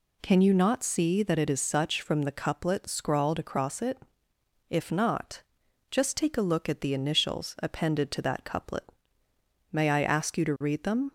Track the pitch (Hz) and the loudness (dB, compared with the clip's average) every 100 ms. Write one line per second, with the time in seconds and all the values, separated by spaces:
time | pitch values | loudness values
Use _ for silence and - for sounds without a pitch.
0 | _ _ - 185 196 190 190 254 - - | _ _ 4 6 8 6 4 2 -2 0
1 | 165 190 208 156 151 135 - 151 160 - | 0 0 2 0 2 0 0 0 0 -4
2 | - 151 143 - - 143 175 196 - - | 0 0 0 -2 -4 -2 -2 -4 -4 -8
3 | - 147 143 165 - - 135 - 240 - | -2 0 2 -2 -4 -4 -4 -4 -6 -6
4 | - _ _ _ _ _ _ 165 - 170 | -14 _ _ _ _ _ _ -4 0 0
5 | 220 147 - - _ _ _ _ _ - | 0 0 -6 -16 _ _ _ _ _ 0
6 | 277 - 302 254 190 165 - 151 139 135 | 0 0 -2 0 0 0 0 -2 -2 -2
7 | 139 151 - - - - 160 - 160 151 | 0 0 0 -4 -8 -6 -8 -2 0 2
8 | 143 - 131 - - 87 - - - _ | 0 -2 -2 -4 -6 -8 -4 -8 -8 _
9 | _ _ _ _ _ _ _ 156 151 147 | _ _ _ _ _ _ _ 0 2 2
10 | 143 151 - - 156 143 147 151 196 233 | 2 0 0 -2 0 0 -2 -2 -2 -2
11 | 277 | -2